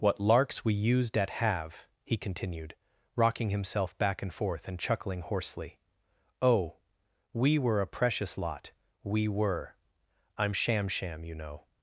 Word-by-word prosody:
What 105 Hz, -2 st, +3 dB
larks 115 Hz, +7 st, +4 dB
we 110 Hz, -, +3 dB
used 115 Hz, +3 st, +2 dB
at 100 Hz, -, +2 dB
have!" 90 Hz, -9 st, -2 dB, 0.2 s
he 115 Hz, -, -1 dB
continued, 90 Hz, -5 st, -6 dB, 0.4 s
rocking 115 Hz, -2 st, +2 dB
himself 100 Hz, -2 st, +1 dB
back 100 Hz, -2 st, 0 dB
and 95 Hz, -4 st, -5 dB
forth 90 Hz, -2 st, -4 dB
and 90 Hz, -1 st, -6 dB
chuckling 100 Hz, -4 st, -1 dB
hoarsely. 90 Hz, -, -3 dB, 0.6 s
"Oh! 115 Hz, -10 st, +3 dB, 0.6 s
we 140 Hz, +6 st, +4 dB
were 115 Hz, -6 st, +2 dB
a -, -, 0 dB
precious 125 Hz, +4 st, 0 dB
lot, -, -, -5 dB, 0.3 s
we 110 Hz, +1 st, 0 dB
were! 100 Hz, -4 st, -1 dB, 0.6 s
I'm 105 Hz, -1 st, +1 dB
Sham 105 Hz, 0 st, +2 dB
Sham, 85 Hz, -4 st, -3 dB
you 85 Hz, 0 st, -9 dB
know. 75 Hz, -2 st, -11 dB
100 Hz, 145 wpm, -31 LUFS, 90-115 Hz, 0.6 s, larks